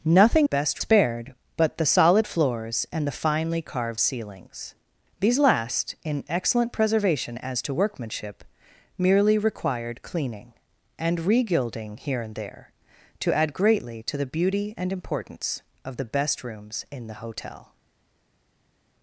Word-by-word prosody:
Nothing 210 - +6
best 145 - +1
spared 130 - +3 0.2
but 160 -2 +2
the 160 - 0
solid 180 +9 +6
floors 120 - -1
and 155 -2 -1
the 145 - -3
finely 160 +2 0
carved 115 -7 -4
ceilings. 110 -6 -3 0.5
These 235 +6 +3
last, 175 - +2
in 150 -3 -3
excellent 230 +8 +1
preservation 205 - +1
as 130 -1 -3
to 140 - -4
workmanship, 120 - -3 0.5
merely 200 +3 +5
required 125 - -2
cleaning, 120 - -6 0.5
and 165 0 -1
regilding 135 - +1
here 135 0 -3
and 110 -2 -8
there, 105 -2 -10 0.5
to - - +1
add 155 -2 +1
greatly 185 - +1
to 140 +4 -4
the 140 - -1
beauty 190 +9 -1
and 185 +1 -3
importance 185 -2 -5 0.2
of 130 -1 -9
the 135 - -3
best 140 +4 -1
rooms 110 -2 -7
in 125 -5 -10
the 110 -1 -12
hotel. 115 -1 -10
145 Hz, 135 wpm, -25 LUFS, 120-190 Hz, 0.5 s, Nothing